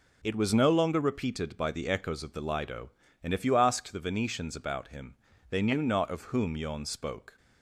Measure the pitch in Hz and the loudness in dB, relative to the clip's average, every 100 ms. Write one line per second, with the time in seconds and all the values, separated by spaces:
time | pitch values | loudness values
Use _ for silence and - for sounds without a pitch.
0 | _ _ 107 110 104 110 139 165 165 160 | _ _ -4 0 4 6 6 6 4 2
1 | 143 139 131 113 80 - 80 78 73 95 | 0 0 -4 -2 -6 -2 -2 -2 -2 -2
2 | - 76 76 76 76 76 71 60 60 _ | -2 -6 -6 -8 -4 -2 -4 -8 -12 _
3 | _ _ 85 95 131 123 123 - - 95 | _ _ -4 -2 2 4 4 2 -8 -8
4 | 87 101 113 - 82 71 73 67 - 71 | -4 -2 -2 -4 -8 -6 -6 -6 -8 -14
5 | 65 - _ _ - 95 104 143 143 98 | -14 -18 _ _ -4 0 2 2 2 2
6 | 87 85 - 123 95 78 78 76 73 - | 0 -4 -4 -2 0 -2 -4 -6 -8 -6
7 | - 55 - _ _ _ | -8 -8 -14 _ _ _